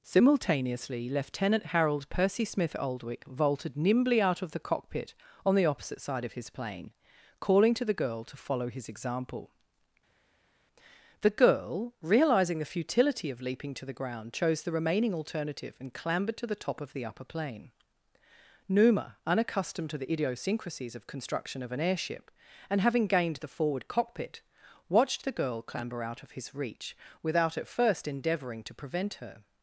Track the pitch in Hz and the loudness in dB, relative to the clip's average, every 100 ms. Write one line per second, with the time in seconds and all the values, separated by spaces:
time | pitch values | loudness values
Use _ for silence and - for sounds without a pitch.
0 | - 185 247 294 - 143 127 123 - 123 | 4 6 8 6 2 0 0 -4 -4 -6
1 | 120 139 135 - 196 220 - 170 160 147 | -2 -2 -4 -2 0 0 0 2 2 0
2 | 143 - 190 - 220 - 165 - 135 127 | -2 0 0 0 -4 -2 -2 -2 -4 -4
3 | 117 120 - 127 147 143 160 127 175 233 | -8 -10 -10 0 2 2 -4 0 2 4
4 | 254 233 190 175 175 165 - - - - | 4 4 2 0 -4 -8 -2 -4 -2 -8
5 | - - - - - 196 165 143 - - | -8 -16 -20 -2 2 4 4 2 -6 -10
6 | - 131 120 - - - 113 95 - _ | -4 -4 -4 -8 -10 -8 -8 -8 -12 _
7 | _ _ - _ - 190 220 233 214 196 | _ _ -20 _ 4 6 6 4 0 0
8 | 135 113 113 - - 127 123 123 117 110 | -2 -2 -8 -14 -4 -2 -2 -6 -12 -8
9 | 123 123 127 123 - _ _ _ _ _ | -4 -4 -6 -10 -12 _ _ _ _ _
10 | _ _ _ _ _ _ _ _ - - | _ _ _ _ _ _ _ _ -20 -20
11 | _ _ 208 208 240 117 92 151 240 _ | _ _ 0 6 6 6 0 -4 -6 _
12 | 160 226 311 220 175 160 147 175 160 - | 2 4 6 4 4 0 -2 -4 0 2
13 | 285 - 147 123 127 131 143 131 131 127 | 2 2 -6 -4 -6 -6 -8 -8 -10 -6
14 | 127 120 110 - 170 160 - 160 160 190 | -6 -6 -10 0 0 0 -2 0 2 2
15 | 233 170 151 160 151 143 123 - 139 - | 0 -2 -4 -6 -6 -6 -10 -10 -12 -6
16 | 165 175 202 220 220 208 - 127 143 139 | -2 0 0 -4 -6 -4 -4 -6 -6 -6
17 | 113 - 131 165 151 107 - _ _ _ | -8 -10 -10 -6 -6 -8 -16 _ _ _
18 | _ _ _ - - _ - 196 233 190 | _ _ _ -20 -20 _ 0 6 8 6
19 | - - - 190 233 - 175 - 160 143 | 0 -8 0 2 2 -2 -2 -6 -6 -6
20 | 131 160 143 123 - 220 175 - 123 117 | -2 0 0 -2 -2 -2 -4 -8 -10 -10
21 | - 139 - 147 - 135 127 127 175 185 | -10 -12 -4 -6 -6 -10 -6 -2 0 -2
22 | - - _ _ - - - 202 214 233 | -4 -8 _ _ -20 -20 -2 2 4 4
23 | 208 180 170 151 143 - 156 135 - - | 4 2 2 -2 -10 -2 0 0 -2 -2
24 | 220 - 127 - _ _ - - _ 190 | -2 -6 -10 -10 _ _ -20 -20 _ 4
25 | 262 - 277 226 135 113 - - 120 120 | 4 0 -4 -2 -2 -4 -6 -8 -6 -6
26 | 117 117 - - - 139 127 - - - | -6 -8 -12 -12 -10 -6 -6 -6 -14 -14
27 | - - 160 165 165 - - - 240 185 | -20 -6 0 2 2 -2 -6 2 2 2
28 | - 139 147 165 131 113 - 117 135 170 | -4 -2 -2 -2 -4 -8 -10 -12 -6 -4
29 | 202 - 110 85 _ _ | -4 -6 -14 -16 _ _